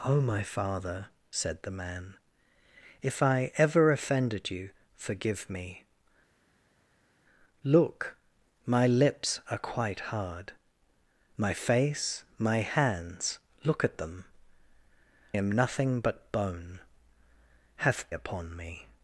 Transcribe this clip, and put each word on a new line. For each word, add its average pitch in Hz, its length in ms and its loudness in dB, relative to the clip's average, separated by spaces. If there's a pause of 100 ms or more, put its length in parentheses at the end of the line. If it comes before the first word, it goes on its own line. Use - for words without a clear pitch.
"O 139 160 4
my 113 220 0
father," 95 680 -4 (200)
said - 320 -6
the - 100 -8
man, 90 440 -10 (880)
"if - 180 -2
I 131 360 4
ever 156 340 6
offended 131 580 0
you, 95 220 -8 (240)
forgive 104 540 -4
me! 92 360 -10 (1800)
Look! 143 520 4 (480)
my 123 220 4
lips 127 540 4 (100)
are 104 80 -4
quite 107 400 -4
hard; 92 540 -6 (840)
my 101 160 0
face, - 720 0 (140)
my 113 200 2
hands, 95 800 -2 (260)
look 156 200 0
at - 140 -2
them! 85 280 -10 (1040)
am 101 200 0
nothing 127 480 0
but - 320 -4
bone. 90 480 -4 (1000)
Have - 340 0
upon 85 460 -8
me." 82 320 -14 (140)